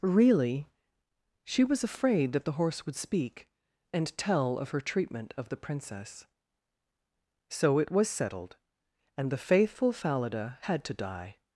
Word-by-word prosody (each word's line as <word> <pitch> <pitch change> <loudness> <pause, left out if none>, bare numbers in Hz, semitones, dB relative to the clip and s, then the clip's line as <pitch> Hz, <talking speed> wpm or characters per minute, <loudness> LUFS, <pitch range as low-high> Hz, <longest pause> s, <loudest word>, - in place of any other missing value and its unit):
Really, 185 - +5 0.8
she 255 - +3
was 270 -1 +2
afraid 220 - +2
that 145 - 0
the 160 - -1
horse 165 0 -1
would 150 - -7
speak, 150 - -4 0.5
and 160 -2 -2
tell 135 -12 +1
of 140 0 -7
her 145 - -2
treatment 130 - -3
of 125 -5 -8
the - - -6
Princess. 125 -9 -9 1.2
So 150 -3 +3
it 155 - 0
was 210 +3 +4
settled, 90 - -5 0.6
and 135 -1 -2
the 140 - -1
faithful 215 - +4
Falada 125 - -3
had 165 -8 -2
to - - -5
die. 95 -1 -9
145 Hz, 145 wpm, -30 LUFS, 125-190 Hz, 1.2 s, Really